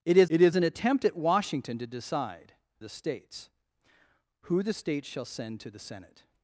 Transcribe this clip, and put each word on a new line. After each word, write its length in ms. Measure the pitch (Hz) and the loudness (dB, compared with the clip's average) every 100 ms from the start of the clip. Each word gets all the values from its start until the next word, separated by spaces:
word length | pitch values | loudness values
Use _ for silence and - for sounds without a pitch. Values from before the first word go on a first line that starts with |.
It 140 | - 180 | 6 6
is 140 | 180 | 6
it 140 | 160 | 8
is 140 | 175 | 6
an 80 | 180 | 6
attempt 420 | 170 - 233 269 | 0 0 0 2
at 100 | 208 | 0
Washington 640 | 170 160 190 190 143 - 117 | 0 0 0 0 -6 -6 -8
to 80 | 120 | -8
decide 640 | 123 - 151 117 85 - _ _ _ | -10 -6 -4 -4 -10 -20 _ _ _
the 100 | 107 | -18
States 600 | - 165 120 _ - - _ _ _ _ _ _ _ _ _ | -8 -8 -8 _ -20 -20 _ _ _ _ _ _ _ _ _
who 200 | - 175 | -4 -2
the 100 | 202 | -2
States 340 | - - 143 139 | -4 -4 -6 -6
shall 180 | 143 120 | -10 -10
send 340 | - 113 110 | -10 -10 -12
to 100 | 117 | -14
the 100 | 104 | -16
Senate. 440 | - 101 85 - _ _ | -16 -18 -18 -20 _ _